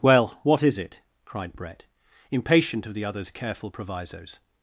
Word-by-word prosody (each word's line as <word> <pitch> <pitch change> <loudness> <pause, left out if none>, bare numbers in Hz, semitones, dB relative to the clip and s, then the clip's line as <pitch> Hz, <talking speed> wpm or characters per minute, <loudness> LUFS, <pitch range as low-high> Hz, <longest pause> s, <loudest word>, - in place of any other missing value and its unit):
"Well, 130 -4 +7
what 150 0 +5
is 140 -9 +4
it?" 90 - -10 0.2
cried - - -9
Brett, - - -13 0.5
impatient 140 -2 +3
of 110 - -10
the 105 0 -5
other's 100 -2 -6
careful - - -7
provisos. 90 -3 -10
115 Hz, 155 wpm, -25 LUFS, 100-140 Hz, 0.5 s, Well